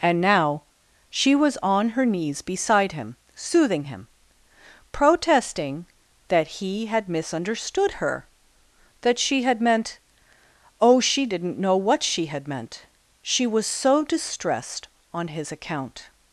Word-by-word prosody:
And 170 0 +3
now 170 -6 +3 0.5
she 275 +1 +3
was 290 -2 +2
on 195 +4 +2
her 260 +3 0
knees 165 - -2
beside 195 +1 +1
him, 120 -5 -11 0.2
soothing 275 - +1
him; 120 -6 -14 0.9
protesting 280 - +2 0.4
that 165 -4 +3
he 195 +6 -6
had 220 -3 -2
misunderstood 180 - -3
her; - - -4 0.8
that 240 0 +2
she 270 -3 +2
had 250 -2 +1
meant 230 -1 +1 0.8
oh, 245 +3 +7
she 275 +3 +3
didn't 180 -6 -5
know 190 0 +2
what 220 +11 +2
she 170 -2 0
had 145 -2 -9
meant, 130 -5 -10 0.4
she 255 - +1
was 220 -3 0
so 280 +3 +2
distressed 320 +1 -4 0.3
on 170 0 -5
his 155 -1 -9
account. 150 -5 -9
195 Hz, 130 wpm, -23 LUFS, 160-250 Hz, 0.9 s, oh